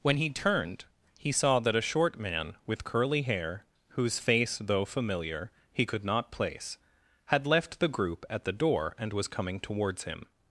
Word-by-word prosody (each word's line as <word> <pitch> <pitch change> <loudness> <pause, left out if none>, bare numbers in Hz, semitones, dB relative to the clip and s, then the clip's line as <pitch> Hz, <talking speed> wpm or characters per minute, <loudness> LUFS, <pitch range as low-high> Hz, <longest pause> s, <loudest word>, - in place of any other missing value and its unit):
When 145 -1 +4
he 155 0 +2
turned 130 - 0 0.3
he 145 - -1
saw 135 -1 +5
that 115 -1 +2
a 115 - +5
short 160 +9 +2
man 85 -8 -3
with 110 0 -4
curly 135 +6 +2
hair, 95 - -2 0.3
whose 120 -3 0
face, 120 -1 +4
though 100 -2 +1
familiar, 95 -7 -3 0.2
he - - +2
could - - -4
not - - 0
place, - - -4 0.5
had 145 -1 +3
left 160 +3 +3
the 175 - +5
group 90 - -3
at - - -5
the 95 - 0
door 155 +12 +1
and 110 -1 -5
was 100 -1 -1
coming 90 +1 -5
towards 100 -1 -3
him. - - -8
110 Hz, 185 wpm, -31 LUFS, 95-140 Hz, 0.5 s, saw